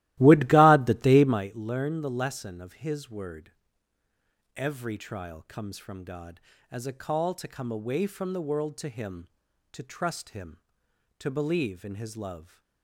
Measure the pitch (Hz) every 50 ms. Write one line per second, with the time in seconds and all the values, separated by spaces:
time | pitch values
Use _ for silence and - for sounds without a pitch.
0 | _ _ _ - 127 143 165 151 131 - 156 151 156 156 151 147 123 117 110 -
1 | - 135 135 139 143 135 120 104 98 98 104 117 107 110 123 131 135 147 165 165
2 | 147 139 123 123 127 135 131 - - 101 90 87 90 90 - - 127 160 151 147
3 | 139 120 110 104 98 90 82 78 87 - _ _ _ _ _ _ _ _ _ _
4 | _ _ _ _ _ _ _ _ _ _ _ - 131 147 147 127 123 117 107 101
5 | - - 117 98 90 85 80 80 - - - 120 107 101 95 - - - 98 95
6 | 90 95 90 87 85 85 85 - _ _ _ _ _ _ - 123 120 135 131 131
7 | - - 151 156 165 180 180 - - - - - 131 120 113 107 107 120 131 160
8 | 202 196 - - 190 185 185 180 160 139 147 147 151 151 147 - - 151 107 120
9 | 110 101 92 87 82 _ _ _ _ _ _ _ _ _ - - 131 - - -
10 | 180 170 160 - - - - 107 92 82 78 _ _ _ _ _ _ _ _ _
11 | _ _ _ _ - 151 131 147 143 151 170 180 147 104 92 87 - 104 98 101
12 | 113 110 107 113 104 95 90 80 82 90 - _ _ _ _ _